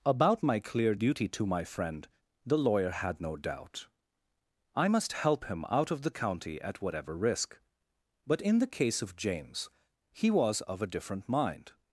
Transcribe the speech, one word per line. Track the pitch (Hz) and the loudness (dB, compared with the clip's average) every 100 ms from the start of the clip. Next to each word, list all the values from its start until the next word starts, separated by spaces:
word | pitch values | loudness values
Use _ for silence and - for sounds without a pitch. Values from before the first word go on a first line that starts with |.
About | 143 131 160 226 | 2 4 4 4
my | 151 110 | 2 0
clear | - 120 113 | 0 2 2
duty | 101 113 147 104 | 4 0 2 -2
to | - | 0
my | 101 87 | -2 0
friend, | 85 - 85 78 - _ _ _ 120 | -2 -4 -4 -6 -12 _ _ _ 0
the | 151 | 2
lawyer | 135 104 92 | 4 2 2
had | 87 92 82 | -2 -4 -4
no | 80 | -6
doubt. | 78 76 76 - - - _ _ _ _ _ _ _ _ | -4 -6 -6 -10 -14 -16 _ _ _ _ _ _ _ _
I | - 185 | 0 2
must | 220 - - 151 | 2 0 0 2
help | 147 | 2
him | - 85 80 | -2 -6 0
out | 127 156 | 0 0
of | 151 | -2
the | 147 | -4
county | - 113 87 82 78 | -2 -2 -2 -6 -8
at | 92 - | -8 -4
whatever | 95 78 71 82 | -4 -4 -6 -2
risk; | 113 98 - - _ _ _ _ _ _ | 0 0 -6 -10 _ _ _ _ _ _
but | - 160 | -2 0
in | 202 226 | 4 4
the | 254 | 2
case | - 123 - | 2 0 0
of | 101 92 | -6 -4
James, | 104 85 - - - _ _ _ _ | -2 -2 -6 -10 -10 _ _ _ _
he | - 220 | 0 4
was | 202 113 107 | 4 4 0
of | - 92 | -4 -4
a | 104 | -2
different | 87 - 95 95 | -4 -4 -8 -2
mind. | 135 120 73 - _ _ | 0 0 -4 -16 _ _